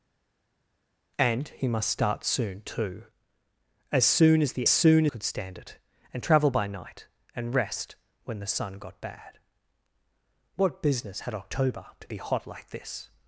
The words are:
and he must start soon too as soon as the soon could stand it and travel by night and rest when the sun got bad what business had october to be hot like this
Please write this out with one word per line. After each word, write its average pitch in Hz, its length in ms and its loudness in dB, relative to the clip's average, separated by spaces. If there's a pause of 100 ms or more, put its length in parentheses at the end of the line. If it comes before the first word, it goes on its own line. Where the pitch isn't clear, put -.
(1200)
and 123 300 2
he - 200 -4
must 113 220 0
start 107 340 0
soon 104 380 -2
too 98 420 -6 (880)
as 135 120 2
soon 160 380 6
as 139 100 0
the - 160 -2
soon 160 380 6
could 113 160 -2
stand 92 340 -6
it - 220 -14 (340)
and 127 100 -4
travel 151 280 6
by 110 160 0
night 95 400 -10 (280)
and 120 200 -4
rest - 420 -2 (280)
when 110 140 -6
the 101 80 -6
sun 98 320 -4
got 95 220 -14
bad - 380 -12 (1160)
what 185 260 2
business 123 380 0
had 117 140 -6
october 110 520 -2 (140)
to - 60 -18
be 104 100 -8
hot - 300 -2
like - 240 -14
this - 400 -12 (160)